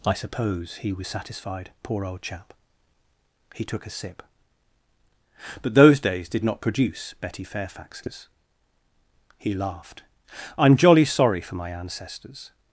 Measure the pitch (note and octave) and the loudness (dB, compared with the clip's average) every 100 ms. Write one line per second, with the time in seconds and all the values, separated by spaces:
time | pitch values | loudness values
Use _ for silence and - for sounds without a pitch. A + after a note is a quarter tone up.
0 | A2 G2 G#2+ - A2 F2+ E2+ - G#2+ F#2+ | -2 -4 -6 -6 -4 -4 -8 -10 -8 -8
1 | F#2 G2+ - - G2+ F#2+ F#2 _ - G#2+ | -8 -10 -12 -14 -12 -12 -14 _ -8 -6
2 | F#2+ F#2 - F2+ _ - _ _ _ _ | -6 -10 -12 -14 _ -20 _ _ _ _
3 | _ _ _ _ _ - A2 A2 G#2 - | _ _ _ _ _ -12 -8 -8 -10 -14
4 | F#2+ - - _ _ _ _ _ _ _ | -14 -16 -20 _ _ _ _ _ _ _
5 | _ _ _ _ - - B2+ A#2 D3+ C#3 | _ _ _ _ -18 -8 2 8 10 8
6 | G2+ F#2 E2+ A2+ A2 - A#2 G#2+ A2+ - | 0 -4 -4 -2 -2 -2 -4 0 -2 -2
7 | - - F2+ - F#2 G#2 F#2+ - E2+ - | -16 -12 -12 -12 -10 -10 -10 -12 -18 -14
8 | - - - _ _ _ _ _ _ _ | -14 -14 -20 _ _ _ _ _ _ _
9 | _ _ _ _ G#2+ F#2+ F#2+ E2+ - - | _ _ _ _ -6 -4 -6 -8 -18 -20
10 | _ _ _ - - - C#3 C3+ F3 D#3+ | _ _ _ -18 -14 4 6 8 8 8
11 | C#3+ - B2 F2+ - F#2 F2 F2 F2+ - | 6 4 2 2 -6 -10 -8 -10 -12 -12
12 | E2+ - - C3 - _ _ | -14 -18 -18 -20 -20 _ _